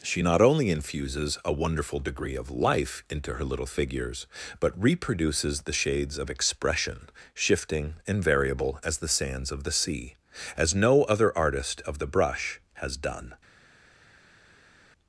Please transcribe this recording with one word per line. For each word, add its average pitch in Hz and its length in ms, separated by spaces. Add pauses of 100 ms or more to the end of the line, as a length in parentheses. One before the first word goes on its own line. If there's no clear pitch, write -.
She - 200
not 85 200
only 131 280
infuses 73 720
a 85 80
wonderful 76 480
degree 67 360
of 64 140
life 73 600
into 73 240
her 62 100
little 64 220
figures, 62 600 (320)
but 85 220
reproduces 80 840
the 73 100
shades 71 440
of 73 120
expression, - 800 (240)
shifting 80 640 (120)
and 101 160
variable 67 600
as 82 160
the 80 100
sands 65 420
of 69 140
the 87 60
sea, 71 440 (400)
as 85 180
no 123 300
other 107 340
artist 71 440
of 71 180
the 73 80
brush - 540 (140)
has 65 200
done. 64 400 (1700)